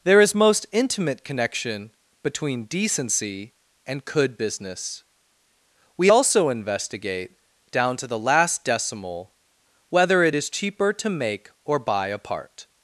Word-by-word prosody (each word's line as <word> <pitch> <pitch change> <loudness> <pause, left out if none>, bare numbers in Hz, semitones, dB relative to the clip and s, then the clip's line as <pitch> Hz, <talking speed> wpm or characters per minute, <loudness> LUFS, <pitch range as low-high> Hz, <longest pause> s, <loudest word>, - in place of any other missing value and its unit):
There 195 +3 +8
is 210 0 +7
most 215 0 +5
intimate 205 - -1
connection 115 -4 -4 0.3
between 130 -6 -4
decency 115 - -1 0.3
and 135 +1 -7
could 135 -6 -1
business. 100 -4 -6 0.9
We 180 +3 +5
also 230 - +6
investigate 100 -4 -6 0.3
down 125 +1 +1
to 135 - -7
the 115 -3 -5
last 170 +8 +3
decimal 95 -6 -4 0.6
whether 180 +1 +5
it 160 -3 +4
is 145 0 -1
cheaper 200 +3 -1
to 220 +1 -4
make 110 - -4
or 150 0 0
buy 100 -5 -2
a 100 0 -5
part. - - -10
135 Hz, 130 wpm, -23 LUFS, -, 0.9 s, There